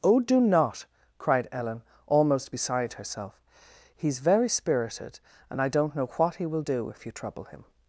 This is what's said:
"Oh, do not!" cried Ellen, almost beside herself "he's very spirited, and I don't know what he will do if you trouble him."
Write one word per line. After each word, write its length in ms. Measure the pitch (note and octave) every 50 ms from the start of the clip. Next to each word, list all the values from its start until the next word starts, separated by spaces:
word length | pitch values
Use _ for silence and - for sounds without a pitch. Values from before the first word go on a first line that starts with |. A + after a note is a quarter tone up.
| -
"Oh, 160 | F#3+ A3+ C4
do 200 | A#3+ - B3+ B3+
not!" 460 | B3 A3 F#3 E3 D3 A2+ - - - _ _ _ _ _ _
cried 300 | _ - D#3 C#3 B2+ A#2 -
Ellen, 320 | - B2+ A#2+ A2+ A2+ A2+ _ _ _ _ _
almost 460 | - D3 D3 D3+ D3 C#3 C3 - -
beside 420 | - B2 - - B2+ B2+ B2 A2+ -
herself 480 | - G#2 - - A2+ G2+ G2 _ _ _ _ _ _ _ - - - _ _ _
"he's 240 | _ - D3+ C3+ B2+
very 300 | C3+ E3 F#3+ A3 B3
spirited, 720 | A#3 - - _ E3+ D3 B2 A#2 A2 - - - - - - _ _ _ - _ _
and 120 | - C3
I 80 | C3+ C3+
don't 260 | C3 D3 D3+ D3+ D3
know 100 | D3+ C3 B2 -
what 180 | - E3 F3 -
he 100 | - F3+
will 160 | D#3+ D#3 D#3+
do 300 | D3 D3 C3+ B2 A2 -
if 160 | A2+ - -
you 60 | A2+
trouble 340 | - - - G#2 - - F#2+
him." 200 | - - - - _ _ _ _